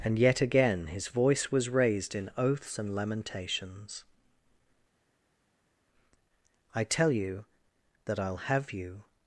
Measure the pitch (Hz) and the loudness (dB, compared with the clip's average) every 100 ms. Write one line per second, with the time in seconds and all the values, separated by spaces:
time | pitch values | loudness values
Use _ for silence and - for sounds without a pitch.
0 | 117 110 123 127 123 131 127 92 80 95 | 0 4 4 6 4 4 4 0 -4 -8
1 | - 120 131 139 - 135 120 131 123 101 | -4 2 2 2 2 0 2 2 4 2
2 | 92 104 98 - 127 143 - - 104 101 | -2 -6 -6 -2 0 0 -6 -8 -4 -4
3 | 104 110 - 101 87 - 92 98 104 - | -4 -6 -6 -8 -6 -6 -8 -14 -14 -16
4 | - _ _ _ _ _ _ _ _ _ | -16 _ _ _ _ _ _ _ _ _
5 | _ _ _ _ _ _ _ _ _ _ | _ _ _ _ _ _ _ _ _ _
6 | _ _ _ _ _ _ _ 113 110 - | _ _ _ _ _ _ _ -4 -2 2
7 | 160 117 95 95 - _ _ _ _ _ | 4 4 0 -4 -10 _ _ _ _ _
8 | - 104 95 90 - 135 139 101 90 98 | -4 -2 -2 -4 0 -2 -2 -10 -10 -14
9 | - _ | -20 _